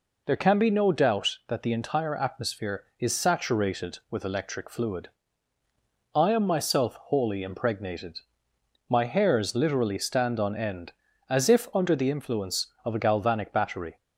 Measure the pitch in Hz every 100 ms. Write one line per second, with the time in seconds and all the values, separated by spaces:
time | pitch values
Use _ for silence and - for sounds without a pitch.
0 | _ _ - 135 185 202 226 208 202 170
1 | 135 101 - - - 117 120 113 113 156
2 | 160 147 131 - 117 - 104 98 _ _
3 | 120 - 180 170 - 113 101 92 90 -
4 | _ 113 98 95 - - - - 117 90
5 | 82 _ _ _ _ _ _ _ _ _
6 | _ 151 175 226 196 160 - 147 117 -
7 | - 143 117 98 95 92 120 98 95 87
8 | 90 - _ _ _ _ _ _ _ 120
9 | 123 160 202 120 101 120 156 139 113 98
10 | - 131 123 113 101 104 110 90 85 _
11 | _ _ _ 131 131 233 - 196 180 151
12 | 131 147 - 113 95 - - _ 120 110
13 | 110 107 107 110 98 110 104 98 82 -
14 | _